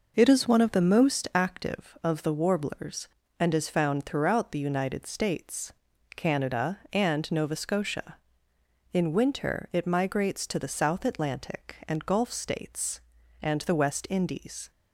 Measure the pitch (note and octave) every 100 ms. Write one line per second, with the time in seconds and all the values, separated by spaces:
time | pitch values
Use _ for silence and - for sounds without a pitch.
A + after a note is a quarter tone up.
0 | _ - A#3 C4+ - A#3 A3+ F#3+ F3 G#3+
1 | C4+ - - F3+ F#3 - - - - -
2 | E3 D#3 D#3+ D3+ E3+ F3+ D3 - C#3+ -
3 | - _ _ _ E3+ D#3+ - E3 D3+ C#3+
4 | - D3+ D#3 A3+ - D3 C#3+ C#3 C3+ -
5 | - - G#3+ D#3+ - - - - _ _
6 | _ - E3+ C#3+ C3 A#2 C#3 G3 - G3
7 | F#3+ D3+ D#3 D#3+ D3+ D#3 - G3+ G3+ -
8 | - - _ _ _ _ _ _ _ F3+
9 | E3 E3+ C4 C4 - - - F3+ F3 F3
10 | F#3+ G#3+ G3 - - D#3 C3+ - D3+ F3
11 | B3 - D3 C3 - - - - - D#3
12 | - G3+ A#3+ - - - - - - -
13 | _ _ _ - D#3+ D3+ - E3 C#3+ -
14 | - F#3+ F3 C#3 - - - _ _